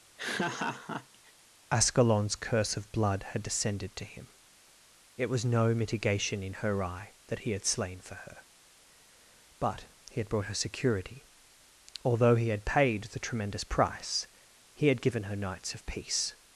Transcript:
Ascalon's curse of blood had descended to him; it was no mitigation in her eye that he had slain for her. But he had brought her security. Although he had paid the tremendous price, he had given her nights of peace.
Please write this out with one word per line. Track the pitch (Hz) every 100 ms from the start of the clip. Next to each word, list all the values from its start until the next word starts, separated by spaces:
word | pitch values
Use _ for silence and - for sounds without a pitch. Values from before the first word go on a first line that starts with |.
| - - - - 170 - 170 - - - - - - - - _ -
Ascalon's | 120 - - 117 104 104 -
curse | - 117 104 -
of | 101
blood | 113 101 98
had | - 117
descended | 104 - 113 101 95 -
to |
him; | - - - - - - - - - - - -
it | 127
was | 127
no | 120 117 113
mitigation | 113 110 107 110 101 - 107
in | 95
her | 92 110 98
eye | 90 90 104 - -
that | 113
he | 123
had | 98
slain | - - 95 92
for | -
her. | 92 - - - - - - - - - - - - - -
But | 113 - - - -
he | -
had | 107
brought | 110
her | 95
security. | 101 113 - 127 101 - 127 - - - - - - - -
Although | 131 117 120 117
he | 117
had | 104
paid | - 147 135 107
the | 104 -
tremendous | - 117 101 101
price, | - - 95 - - - - - - - -
he | - 147
had | 120
given | 135 113
her | 98
nights | 101 98 92 -
of | - -
peace. | - - - - - -